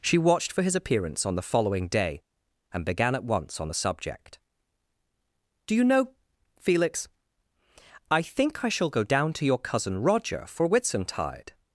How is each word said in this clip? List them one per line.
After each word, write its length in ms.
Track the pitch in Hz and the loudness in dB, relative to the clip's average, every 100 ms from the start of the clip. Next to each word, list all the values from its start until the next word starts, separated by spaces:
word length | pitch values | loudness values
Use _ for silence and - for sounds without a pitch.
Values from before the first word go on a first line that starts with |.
She 160 | - 170 | 2 4
watched 340 | 165 170 - | 4 2 0
for 120 | - | -2
his 120 | 185 | 0
appearance 500 | 180 - 120 85 - | -2 0 0 0 -4
on 100 | 98 | -2
the 120 | 90 - | -2 0
following 400 | 117 107 98 90 | 0 2 -2 -2
day, 360 | 110 90 71 _ _ _ _ _ | 0 -2 -6 _ _ _ _ _
and 140 | 92 85 | -6 -4
began 280 | 90 120 | 0 0
at 100 | 131 | 0
once 360 | 117 104 73 - | -2 -2 -2 -8
on 100 | 80 | -6
the 60 | |
subject. 680 | 78 98 - - - _ - _ _ _ _ _ _ _ _ _ _ _ _ - | -2 -4 -4 -8 -12 _ -20 _ _ _ _ _ _ _ _ _ _ _ _ -2
"Do 80 | |
you 100 | 220 | 2
know, 280 | 247 262 262 _ _ _ _ _ | 4 4 2 _ _ _ _ _
Felix, 480 | - 170 170 - - _ _ _ _ _ _ _ - - _ | 2 2 2 -2 -12 _ _ _ _ _ _ _ -20 -20 _
I 120 | 160 | 0
think 420 | 170 - 294 - | 0 0 0 0
I 40 | 240 | -4
shall 220 | - 165 | 0 0
go 120 | 120 | 0
down 300 | 104 135 156 | 2 2 2
to 120 | 156 143 | 0 0
your 120 | 127 | 0
cousin 440 | - 117 98 95 | 0 -4 -2 0
Roger 440 | 135 220 - 69 - | 0 0 -2 -8 -10
for 220 | - 170 | -2 2
Whitsuntide." 840 | 233 - 104 90 - 73 64 - _ _ | 2 2 -2 -4 -4 -4 -6 -18 _ _